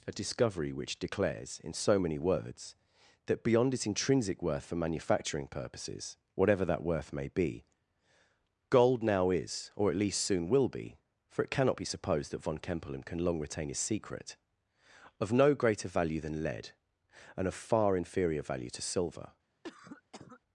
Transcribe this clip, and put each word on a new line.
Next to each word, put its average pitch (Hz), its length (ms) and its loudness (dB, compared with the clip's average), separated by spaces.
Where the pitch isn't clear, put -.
a - 40 -6
discovery 95 600 -2
which 67 280 -8
declares, 76 640 -4
in 82 100 -8
so 101 260 4
many 82 180 0
words, 71 580 -2
that - 160 -2
beyond 120 300 4
its 123 120 -4
intrinsic 104 560 2
worth 76 240 0
for - 100 -6
manufacturing 82 720 0
purposes - 720 -10
(whatever 95 280 6
that 82 180 0
worth 78 300 -2
may 69 160 -6
be), 67 380 -2
gold 123 340 6
now 95 260 4
is, - 460 -2
or 101 140 2
at 76 60 0
least 101 260 0
soon 87 260 0
will 123 220 2
be 57 260 -10
(for - 160 -2
it - 60 -6
cannot 127 260 2
be - 80 -6
supposed 85 480 -2
that - 140 -8
Von 76 140 -2
Kempelen 73 440 -6
can 85 160 -8
long 85 220 0
retain 76 260 -6
his 67 120 -6
secret), - 580 -6
of 107 140 0
no 139 200 8
greater 113 360 0
value 82 320 0
than 78 240 -4
lead, 58 260 -6
and 95 100 -2
of 90 100 0
far 104 420 4
inferior 82 440 0
value 65 280 -6
to - 120 -12
silver. - 520 -4